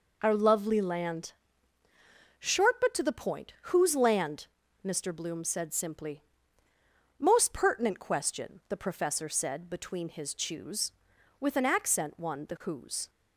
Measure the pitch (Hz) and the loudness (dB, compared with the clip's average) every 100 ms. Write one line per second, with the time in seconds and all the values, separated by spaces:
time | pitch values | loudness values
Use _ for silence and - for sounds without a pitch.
0 | _ _ 220 214 214 220 208 214 185 175 | _ _ 2 6 6 6 4 0 2 -2
1 | 175 165 - _ _ _ _ _ _ _ | -2 -4 -8 _ _ _ _ _ _ _
2 | - - _ _ - - 415 480 494 - | -20 -20 _ _ -4 4 4 6 0 2
3 | 294 - 202 147 - - - 359 359 285 | -2 -2 -6 -6 -10 -18 2 4 4 4
4 | 240 208 156 147 - _ _ _ 190 175 | 4 4 0 -6 -14 _ _ _ -6 -4
5 | 185 165 165 170 165 180 165 - 170 151 | -6 -6 -6 -6 -4 -4 -4 -6 -6 -8
6 | 156 147 _ _ _ _ _ _ _ _ | -10 -10 _ _ _ _ _ _ _ _
7 | _ _ 311 466 - - 381 - 226 - | _ _ 4 6 4 2 2 4 -2 -2
8 | - 160 - - 120 185 _ 196 196 - | -4 -2 -2 -6 -10 -12 _ -6 -6 -4
9 | 156 - 156 - 151 143 175 175 - 185 | -4 -4 -4 -4 -4 -6 -8 -10 -8 -6
10 | 165 - 143 - - 160 120 208 - _ | -6 -8 -10 -6 -8 -8 -8 -6 -6 _
11 | _ _ _ _ 277 277 254 392 - - | _ _ _ _ -2 0 0 0 0 -2
12 | 151 - 165 143 151 170 - 139 - - | -2 -6 -6 -6 -8 -8 -8 -8 -8 -10
13 | - _ _ | -10 _ _